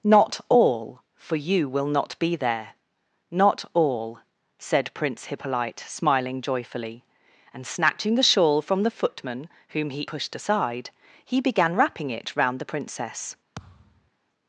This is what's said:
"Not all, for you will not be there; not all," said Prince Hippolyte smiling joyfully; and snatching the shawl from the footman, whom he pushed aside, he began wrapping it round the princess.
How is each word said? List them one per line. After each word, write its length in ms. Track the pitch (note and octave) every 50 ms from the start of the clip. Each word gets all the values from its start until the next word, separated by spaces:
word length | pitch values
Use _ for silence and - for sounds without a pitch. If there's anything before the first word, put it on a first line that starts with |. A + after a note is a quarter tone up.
| -
"Not 400 | G#3 G#3+ G#3+ - - - - - _
all, 540 | - B3 G#3 D3 A#2+ A2+ A2+ - B2 - _ _ _
for 220 | _ - - E3+
you 340 | D3+ C#3+ E3 G3 F#3 D3 C3
will 160 | B2+ C#3 C#3
not 320 | D3 D3 C#3+ - - -
be 180 | _ E3 E3+ E3+
there; 380 | D3 C3+ A#2+ A2+ A2+ A2 - - _ _ _ _ _ _ _ _ _ _ _
not 360 | E3+ F3+ G3 G3+ - - - - _
all," 460 | F3 D#3+ C#3+ B2+ A2+ A2+ A2+ A2+ - _ _ _ _ _ _ _
said 340 | _ - - - C#3+ B2+ - _
Prince 300 | - D#3 C#3 A#2+ - -
Hippolyte 540 | - C#3+ - - C#3 C3 B2 A#2+ A#2 - -
smiling 600 | - - - - E3+ D#3 C#3 C3 B2+ B2+ C3 C3
joyfully; 640 | A#2+ - C3 B2+ A#2 - - B2 A#2 A2+ A2+ B2 _ _ _ _ _ _ _ _ _ - -
and 140 | B2+ B2+
snatching 480 | - - - E3+ D#3 - - - G#3 A3+
the 100 | B3 B3+
shawl 380 | - - G#3 F3 D#3 D3 D3+ D3+
from 180 | - F#3+ F#3+
the 80 | G#3 A3+
footman, 580 | - - - - _ - - C3 A#2+ B2 D3 E3+ _ - _
whom 240 | _ - D#3 D#3 D3
he 100 | B2+ D3 D3
pushed 320 | - D#3+ C#3+ - - -
aside, 540 | C3 - - G#3+ G#3 D3+ A#2+ A#2+ B2 B2 - _ _ _ - - - _
he 160 | - B3 C4
began 340 | B3 C4 A3 G#3 E3+ E3 E3+
wrapping 360 | G3+ C4+ - - - D#3 C3+
it 260 | A#2+ - - - -
round 240 | C#3+ C3+ B2+ B2+ C3
the 100 | C#3+ -
princess. 640 | - D3+ C3 A2+ - - B2 A2+ - - - - - _ _ _ _ - - - - _ - _ _ _ _ _ _ _ _ _ _ _ _